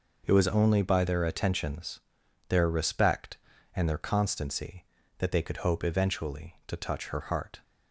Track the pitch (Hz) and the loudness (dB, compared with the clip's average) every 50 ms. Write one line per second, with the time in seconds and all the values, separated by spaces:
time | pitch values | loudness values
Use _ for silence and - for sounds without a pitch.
0 | _ _ _ _ - - 95 98 92 92 82 107 107 110 107 101 95 - 95 92 | _ _ _ _ 0 4 4 6 6 4 4 4 4 6 4 4 4 4 2 2
1 | 92 90 90 87 85 82 - - - 98 92 - - 73 71 78 - - - - | 4 2 0 0 0 0 -2 0 0 0 0 0 -2 -4 -6 -6 -10 -12 -14 -14
2 | _ _ _ _ _ _ _ _ _ _ 92 90 85 85 82 82 80 - - - | _ _ _ _ _ _ _ _ _ _ 2 2 2 2 0 0 -2 -2 0 2
3 | 107 92 - - - - - _ _ _ _ _ _ _ _ 92 85 80 78 - | 2 2 2 0 -8 -18 -20 _ _ _ _ _ _ _ _ -2 0 0 0 -2
4 | - - 104 104 104 98 - - 76 71 - - - - - 90 _ _ _ _ | -2 -2 0 0 0 0 -2 -6 -6 -6 -6 -8 -10 -10 -12 -18 _ _ _ _
5 | _ _ _ _ 92 90 - 85 78 - 78 - - 92 85 - - 85 82 92 | _ _ _ _ -2 0 0 0 0 -2 -8 -2 0 0 0 0 -2 -2 0 2
6 | 95 95 - - 80 76 71 76 80 80 - - _ - - - - - 76 - | 0 0 0 -2 -6 -6 -6 -8 -12 -14 -16 -18 _ -10 -10 -8 -4 -6 -6 -6
7 | - - - 76 - - 87 78 - - - - _ _ _ _ _ _ | -6 -6 -6 -8 -4 -2 -4 -4 -4 -8 -16 -20 _ _ _ _ _ _